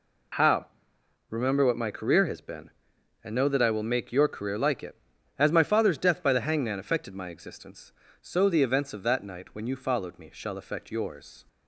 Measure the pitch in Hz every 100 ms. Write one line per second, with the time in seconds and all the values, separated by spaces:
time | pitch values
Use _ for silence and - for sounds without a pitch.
0 | _ _ _ - 151 104 - _ _ _
1 | _ _ _ 113 127 139 135 120 113 -
2 | 110 170 170 85 - 78 - _ _ _
3 | _ _ 107 113 139 139 117 110 110 120
4 | - 123 147 - 101 104 143 143 85 -
5 | _ _ _ - 147 165 151 214 220 147
6 | 185 165 143 127 127 156 117 101 - 165
7 | - 95 90 87 90 - 90 95 - _
8 | _ _ - 175 196 170 127 135 143 101
9 | 104 127 101 90 - 107 113 131 - 123
10 | 90 - 80 - 107 98 - 101 - 110
11 | 98 73 - - _ _